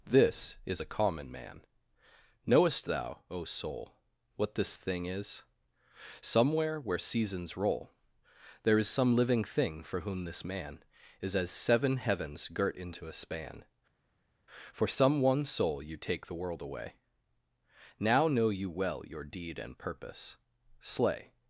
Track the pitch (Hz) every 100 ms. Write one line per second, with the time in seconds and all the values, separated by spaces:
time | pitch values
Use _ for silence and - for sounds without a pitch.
0 | - 127 113 - - - - 92 - -
1 | 104 80 67 64 104 - _ _ _ _
2 | _ - _ _ - 135 175 - - 76
3 | 62 - _ 90 80 - 78 64 - _
4 | _ _ _ - 104 - 98 - - 90
5 | 90 95 101 - _ _ _ _ _ -
6 | - - - 117 127 156 156 156 117 87
7 | - 117 107 95 87 90 101 - - _
8 | _ _ _ _ - - 113 107 107 -
9 | 127 120 123 120 104 - 110 78 - 92
10 | 87 92 87 - 90 95 76 73 _ _
11 | - _ 95 95 90 - - 120 131 131
12 | 117 92 78 71 - 85 98 - 90 85
13 | 80 - - 82 - - - _ _ _
14 | _ _ _ _ _ - - - 107 -
15 | 135 147 131 135 143 - 90 71 76 80
16 | - 85 - 85 90 82 71 65 57 -
17 | _ _ _ _ _ _ _ - - _
18 | 104 123 160 127 110 98 95 82 92 73
19 | - 78 73 90 85 71 57 64 - 80
20 | - - - - _ _ _ - - -
21 | 113 - - _